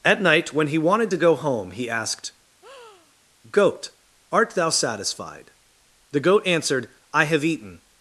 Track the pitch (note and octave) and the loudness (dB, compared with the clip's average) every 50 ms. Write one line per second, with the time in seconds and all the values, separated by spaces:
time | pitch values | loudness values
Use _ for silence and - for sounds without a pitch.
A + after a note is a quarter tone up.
0 | - D#3+ G#3 A#3 G3 E3+ D3+ E3+ E3+ - B2+ D3 D#3 C#3+ D3 E3 D3+ E3+ G3 A3+ | 4 2 2 4 4 4 4 4 2 0 -2 -2 0 0 0 0 2 2 2 2
1 | A#3 G3 F#3 D#3+ E3+ E3+ D#3+ B2+ D3+ D3 C3 A2 F#2 F2+ F#2 A#2 B2+ A2+ A#2 A2+ | 0 -2 -2 2 4 2 2 2 0 -2 -2 -2 -4 -8 -8 -8 -6 -4 -4 -4
2 | A2 - - - - - _ _ _ _ _ _ - A#4 C#5 C5 A#4+ A4+ G4+ F4+ | -4 -6 -8 -8 -10 -18 _ _ _ _ _ _ -20 -20 -20 -20 -20 -20 -20 _
3 | _ _ _ _ _ _ _ _ _ A2+ - G3+ G3+ E3+ - - - - _ _ | _ _ _ _ _ _ _ _ _ -2 2 4 4 4 2 -2 -16 -18 _ _
4 | _ _ _ _ _ _ - G3 A3+ A3+ - F#3 E3 D#3+ D3+ - - C3 A2 G2+ | _ _ _ _ _ _ 0 0 0 0 0 -2 0 0 0 -2 -2 -2 -4 -6
5 | - - - - F#2 D#2 D2+ D2 - - _ _ _ _ _ _ _ _ _ _ | -8 -8 -8 -8 -12 -14 -16 -18 -20 -20 _ _ _ _ _ _ _ _ _ _
6 | _ _ - C#3+ C3 E3+ G3 G#3+ G#3 F#3 F3 D#3 - - C#3+ B2+ A#2 - _ _ | _ _ -4 0 2 4 2 4 2 2 0 0 0 0 -2 -2 -4 -6 _ _
7 | _ _ - D3+ D#3 D3 E3 D3+ C#3+ E3 D#3+ - G#2+ F#2+ F2 E2 _ _ _ _ | _ _ 2 2 2 2 2 0 0 -2 -4 -4 -8 -18 -20 -20 _ _ _ _